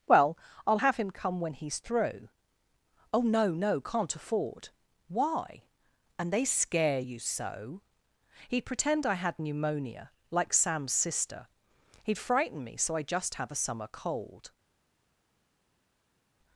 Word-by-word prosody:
"Well, 145 +4 +8 0.3
I'll 215 0 +5
have 270 +4 +4
him 210 -5 -2
come 180 -1 -3
when 165 -2 -3
he's 150 +2 -5
through." 235 -1 -2 0.8
"Oh 225 - +5
no, 220 -5 +3
no, 200 +6 +1
can't 220 -9 -1
afford" 215 +7 -4 0.4
"Why" 320 +2 -2 0.5
"And 175 0 -2
they 225 +7 +2
scare 160 - +3
you 125 -2 -7
so 125 - -5 0.7
he'd 245 -1 -1
pretend 295 +1 +1
I 200 - +3
had 175 -2 -3
pneumonia, 150 -4 -4 0.2
like 175 +1 0
Sam's 155 -7 +5
sister 170 +4 +1 0.6
he'd 215 -1 -1
frighten 250 - +1
me 115 -3 -11
so 160 -1 +1
I 155 - -2
just 180 +5 -2
have - - -6
a 150 - -1
summer 115 -4 -2
cold. - - -7
175 Hz, 135 wpm, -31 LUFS, 150-225 Hz, 0.8 s, Well